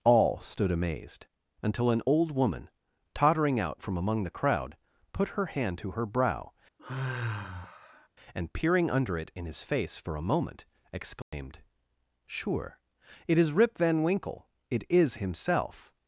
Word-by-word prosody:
All 120 -1 +6
stood 95 -3 -1
amazed, 85 -3 -4 0.3
until 120 +3 +2
an 115 0 +2
old 155 +4 +4
woman, 130 - 0 0.4
tottering 150 -3 +4
out 85 -8 -3
from 95 -4 -4
among 105 +4 0
the 85 - -4
crowd, - - 0 0.4
put 195 - 0
her 200 -3 -2
hand 105 - -3
to 100 -1 -7
her 115 +3 -2
brow, 120 +1 0 1.8
and 85 -2 -6
peering 170 0 +3
under 125 -10 +1
it 80 - -8
in 90 - -9
his 80 -2 -5
face - - -2
for 75 - -6
a 75 - -6
moment, - - -1 0.3
exclaimed, 70 -3 -7 0.7
"Sure! - - -4 0.5
it 165 - +5
is 165 -3 +5
Rip 230 +7 +5
Van 165 -2 +3
Winkle, 180 +4 -1 0.2
it 120 -5 -1
is 170 -9 +5
himself! 95 -6 -2
120 Hz, 145 wpm, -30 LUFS, -, 1.8 s, All